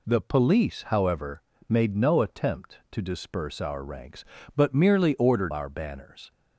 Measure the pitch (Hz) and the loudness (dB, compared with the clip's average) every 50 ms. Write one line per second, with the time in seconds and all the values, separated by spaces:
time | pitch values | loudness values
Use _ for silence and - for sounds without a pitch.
0 | _ 110 117 110 - _ - 135 123 131 190 240 208 110 - - - - 110 104 | _ 0 0 0 0 _ 2 4 4 6 4 4 2 0 -4 -8 -6 -2 0 2
1 | 95 90 87 73 71 71 71 - _ _ _ _ - - 110 117 117 107 98 101 | 2 0 0 -2 -6 -10 -10 -12 _ _ _ _ -4 0 2 2 2 2 0 0
2 | 117 139 175 151 110 98 _ - - 131 85 92 - _ - - _ _ - 113 | 2 2 2 2 0 -2 _ -4 -4 -4 -4 -6 -10 _ -20 -20 _ _ -8 -8
3 | 92 92 90 - - - - 92 78 73 - - 85 76 73 69 69 69 71 65 | -6 -6 -6 -8 -10 -8 -6 -6 -6 -6 -6 -6 -6 -6 -6 -6 -8 -10 -12 -12
4 | 62 64 - - - - - - - - _ 139 143 143 131 139 175 202 202 190 | -14 -16 -18 -20 -20 -20 -20 -20 -20 -8 _ 0 0 2 4 4 4 4 4 4
5 | 180 160 135 - 117 127 123 104 95 87 85 76 73 69 69 76 78 73 69 67 | 4 2 2 2 2 2 4 2 0 -4 -4 -6 -8 -8 -8 -8 -8 -8 -10 -12
6 | - - - - - - _ _ _ _ _ | -16 -18 -20 -20 -20 -20 _ _ _ _ _